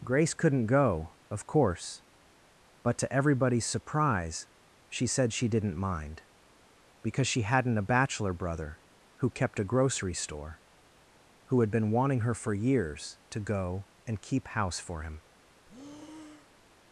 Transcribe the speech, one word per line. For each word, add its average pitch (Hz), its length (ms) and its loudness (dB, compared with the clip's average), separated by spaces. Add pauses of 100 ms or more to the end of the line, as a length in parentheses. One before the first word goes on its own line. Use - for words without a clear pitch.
Grace 147 300 2
couldn't 135 320 2
go 107 500 2 (160)
of 107 160 -8
course, - 560 0 (800)
but 120 140 2
to - 160 -4
everybody's 127 520 4
surprise 107 840 -2 (400)
she - 180 -2
said 120 260 2
she - 160 -2
didn't 104 280 2
mind, 80 480 -4 (800)
because 117 240 0
she 127 140 0
hadn't 120 360 2
a 101 60 0
bachelor 110 500 2
brother, 82 480 -6 (360)
who 123 120 0
kept - 300 -2
a 107 40 0
grocery 120 500 0
store, 76 480 -10 (840)
who 127 140 2
had 110 100 4
been 110 220 2
wanting 127 300 2
her 117 120 0
for 110 200 -4
years 101 680 -2 (100)
to 113 100 -6
go 95 460 -4 (220)
and 107 140 -4
keep - 260 -4
house 98 320 -2
for 80 240 -8
him. 78 180 -12 (1700)